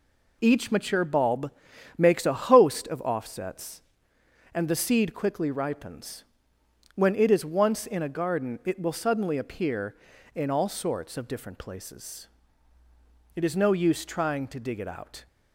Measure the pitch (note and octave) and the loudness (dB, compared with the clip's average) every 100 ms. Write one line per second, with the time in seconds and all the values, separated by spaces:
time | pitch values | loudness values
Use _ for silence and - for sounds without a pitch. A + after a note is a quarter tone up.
0 | _ _ _ _ A3+ B3+ - G#3 - F#3+ | _ _ _ _ 4 4 2 -2 0 -2
1 | E3 D3 B2 B2+ C#3+ _ _ - - - | 2 2 2 0 -6 _ _ -20 -16 4
2 | F3 E3+ D#3 C3 - B3+ E3 - - D#3+ | 4 6 0 -2 8 8 8 4 -8 -6
3 | - A2+ - - F#2+ - - - _ _ | -4 -4 -6 -10 -10 -12 -16 -18 _ _
4 | _ _ _ _ _ E3+ E3 E3 - A#3 | _ _ _ _ _ -6 -2 -2 2 2
5 | G3+ - G3+ G3 D#3 C3+ C#3 C#3+ F#2 F2 | 2 0 -4 -2 -4 -2 -4 -6 -12 -14
6 | - - _ _ _ _ _ _ _ - | -16 -18 _ _ _ _ _ _ _ 0
7 | F#3+ G#3 A3 G3 D3+ F3 G#3+ A3 - F#3+ | 0 4 4 4 2 2 2 2 -4 -4
8 | D3+ C#3 F3 E3+ C3 A#2 F#3 F3+ E3+ D#3 | -4 -4 -2 -2 -4 -6 -6 -4 -4 -2
9 | A3+ A3+ F#3+ C#3+ - - E3 A2+ G2+ - | -2 0 0 -2 -6 -4 -2 -2 -6 -10
10 | - - - - C#3+ C#3 G3 - F3+ G#2+ | -20 -20 -12 -6 -2 0 -2 -4 -4 -4
11 | - - A#2+ B2+ - F2+ - F#2+ - - | -6 -10 -8 -10 -10 -14 -12 -12 -14 -16
12 | - - - _ _ _ _ _ _ _ | -16 -16 -20 _ _ _ _ _ _ _
13 | _ _ _ - E3 E3 G#3 F#3+ E3+ D#3 | _ _ _ -4 -2 2 2 4 2 2
14 | - - D#3 C#3+ C3 C3+ A#2 G#2+ F#2 E2+ | -4 -4 -2 -2 -6 -8 -8 -6 -8 -10
15 | - - - _ _ | -14 -18 -20 _ _